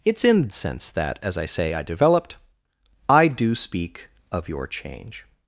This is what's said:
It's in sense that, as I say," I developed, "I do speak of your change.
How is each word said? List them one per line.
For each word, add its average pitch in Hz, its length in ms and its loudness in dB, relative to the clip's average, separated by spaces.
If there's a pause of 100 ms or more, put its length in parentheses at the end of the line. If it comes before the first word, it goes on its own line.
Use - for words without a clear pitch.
It's 220 220 0
in 208 280 4
sense - 380 -6
that, 78 300 -4
as 92 140 -4
I 80 100 -4
say," 82 280 -2
I 80 80 -6
developed, 151 540 0 (720)
"I 156 200 8
do 117 260 2
speak - 540 -6 (220)
of 85 180 -4
your 69 200 -6
change. - 580 -12 (220)